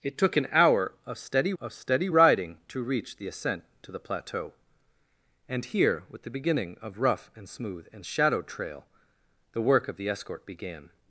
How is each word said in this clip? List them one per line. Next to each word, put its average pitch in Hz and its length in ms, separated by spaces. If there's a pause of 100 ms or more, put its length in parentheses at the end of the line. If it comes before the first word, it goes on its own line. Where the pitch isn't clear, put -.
It 139 140
took - 180
an 139 160
hour 139 440 (100)
of 123 140
steady 147 400
of 120 140
steady 147 360
riding 123 500 (100)
to 131 140
reach 123 340
the 98 120
ascent 90 360 (180)
to - 100
the 92 80
plateau, 87 540 (960)
and 127 160
here, 107 460
with - 120
the 120 80
beginning 131 500
of 101 180
rough 117 380
and 101 120
smooth 95 440
and 104 140
shadowed 139 400
trail, 78 400 (680)
the 113 80
work 123 260
of 90 100
the 98 120
escort 92 380
began. 85 440 (200)